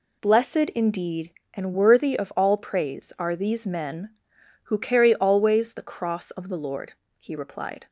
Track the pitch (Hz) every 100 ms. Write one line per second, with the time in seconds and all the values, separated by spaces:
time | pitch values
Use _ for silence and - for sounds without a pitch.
0 | _ _ 202 220 262 311 302 233 220 208
1 | 175 165 160 _ _ - 185 180 208 247
2 | 285 262 196 - 196 208 - 190 147 139
3 | - - 175 175 202 226 190 175 151 160
4 | 214 _ _ _ _ _ _ 208 - 247
5 | 240 220 196 202 214 220 226 - - -
6 | 175 170 - - 185 175 143 135 - -
7 | _ _ - 151 143 - 143 - -